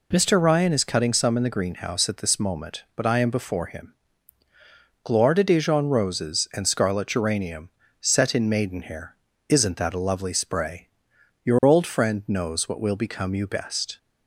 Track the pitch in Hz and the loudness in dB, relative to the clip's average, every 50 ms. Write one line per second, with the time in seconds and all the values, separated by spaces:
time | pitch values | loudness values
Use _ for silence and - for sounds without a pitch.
0 | _ _ - 180 - - 214 185 165 165 160 165 180 180 156 131 - - - 117 | _ _ 0 2 2 4 4 4 6 4 4 4 4 2 2 0 -2 0 2 2
1 | 120 120 117 - - 120 117 120 123 123 - 107 90 90 85 - - 90 87 87 | 2 2 0 2 2 2 2 2 0 -2 -2 -2 -4 -4 -6 -8 -8 -8 -4 -4
2 | - - 104 - - - - - 107 98 90 78 80 82 - - _ _ _ - | -4 -4 -4 -6 -2 -2 -2 0 -2 -4 -2 -6 -8 -12 -14 -16 _ _ _ -2
3 | 113 113 117 123 123 120 107 - - - 107 90 82 - - - - - _ _ | 0 0 2 2 2 0 0 -2 -4 -4 -4 -4 -4 -6 -10 -16 -16 -16 _ _
4 | _ _ _ _ _ _ _ _ _ _ _ _ - - - - _ _ _ _ | _ _ _ _ _ _ _ _ _ _ _ _ -20 -20 -20 -20 _ _ _ _
5 | _ - 120 107 113 135 165 196 196 196 180 160 151 170 156 147 143 143 143 117 | _ 0 4 4 4 6 4 4 4 4 2 2 4 2 2 2 2 2 2 2
6 | 101 92 90 - 80 76 - - - _ - 104 98 - - - - 95 98 101 | 0 0 -2 -6 -8 -6 -4 -4 -4 _ -6 -4 -2 -2 2 2 2 2 2 -2
7 | 95 - - 123 107 107 107 101 95 85 82 78 80 - _ _ _ _ _ _ | -4 -2 -2 -2 0 0 0 -2 -4 -6 -8 -12 -14 -18 _ _ _ _ _ _
8 | - - - - 131 131 - 123 113 107 107 107 107 92 92 90 85 - 82 80 | -4 0 2 2 2 2 2 0 2 2 2 0 0 -2 -4 -8 -8 -8 -12 -12
9 | 85 - _ _ _ _ _ _ _ _ 156 143 113 98 82 - 87 82 90 90 | -12 -16 _ _ _ _ _ _ _ _ 2 2 2 0 -2 -2 -2 -2 -2 -2
10 | 90 95 95 92 95 92 87 - - _ - 87 80 78 87 87 - _ _ _ | -2 -2 -2 -2 -4 -4 -4 -4 -4 _ -4 -4 -4 -4 -8 -12 -18 _ _ _
11 | _ _ _ _ _ _ _ _ _ 123 120 123 - 139 151 175 170 - - - | _ _ _ _ _ _ _ _ _ 2 4 6 6 6 6 6 4 0 -2 0
12 | 120 110 107 104 101 - 101 92 87 80 80 80 - - - - 110 104 101 104 | 0 0 0 -4 -4 -2 -2 -2 -2 -4 -4 -6 -4 -6 -4 -4 -2 -2 0 -2
13 | 117 104 - - 98 92 95 98 101 95 - - - - - - - - - _ | -4 -6 -4 -6 -4 -4 -2 -4 -4 -4 -6 -8 -8 -6 -8 -8 -8 -8 -12 _
14 | _ _ _ _ _ | _ _ _ _ _